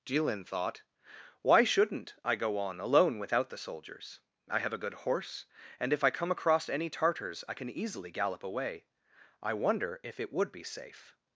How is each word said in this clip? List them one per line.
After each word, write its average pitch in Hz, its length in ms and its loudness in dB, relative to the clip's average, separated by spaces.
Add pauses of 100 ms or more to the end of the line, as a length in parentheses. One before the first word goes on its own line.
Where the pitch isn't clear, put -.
Jilin 127 400 0
thought, 92 360 -4 (600)
"Why 175 220 8
shouldn't 190 600 2
I 120 120 2
go 107 220 0
on 95 220 -2
alone 127 400 6
without 117 300 0
the 104 80 -10
soldiers? 82 640 -10 (300)
I 110 100 0
have 110 140 -2
a 110 40 -4
good 98 160 -4 (120)
horse, 156 400 -4 (340)
and 127 140 0
if 143 100 0
I 139 60 6
come 175 220 -2
across 160 380 2
any 156 200 -2
Tartars 156 580 0
I 101 60 -6
can 123 160 -6
easily 123 420 -6
gallop 98 320 0
away. 98 420 -4 (560)
I 107 120 -2
wonder 110 500 0
if 117 160 -10
it 117 140 -6
would 160 180 0
be 87 120 -14
safe?" - 520 -14 (200)